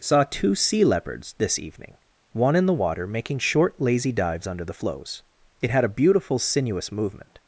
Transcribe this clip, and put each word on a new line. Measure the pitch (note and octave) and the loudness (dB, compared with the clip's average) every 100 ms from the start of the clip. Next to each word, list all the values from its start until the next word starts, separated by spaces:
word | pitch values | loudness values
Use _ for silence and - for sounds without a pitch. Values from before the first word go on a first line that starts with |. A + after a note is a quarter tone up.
Saw | - D3 | 4 2
two | C#3 - G3 | 2 0 0
sea | G3 - A3 | 2 0 4
leopards | F3 F2 - A#1+ - - | 4 2 -2 -12 -14 -4
this | G#2 - | -2 -2
evening, | D#2 - - - _ _ _ | -6 -14 -20 -20 _ _ _
one | A2+ B2 | 0 2
in | E3+ | 4
the | F#3 | 2
water | E3 F2+ E2 | 2 0 -2
making | F#2 A2+ - C3+ | -4 -6 -6 -4
short, | - D3 E3+ - | 0 2 2 0
lazy | B2+ B2 C3 | 0 0 0
dives | A2 F2 E2+ F#2+ | 0 -2 -4 -6
under | F2 | -8
the | F2 | -8
floes. | - G2+ C2+ - - _ _ _ _ | -6 -6 -6 -12 -16 _ _ _ _
It | A#2+ | 0
had | C3 | 0
a | A#2 | 0
beautiful | G#2+ D#3 G3 - B2+ | 2 4 4 2 -2
sinuous | - D3 B2+ F2+ - | 0 0 0 -4 -6
movement. | G2+ G#2 F#2+ - - | -4 -4 -6 -20 -20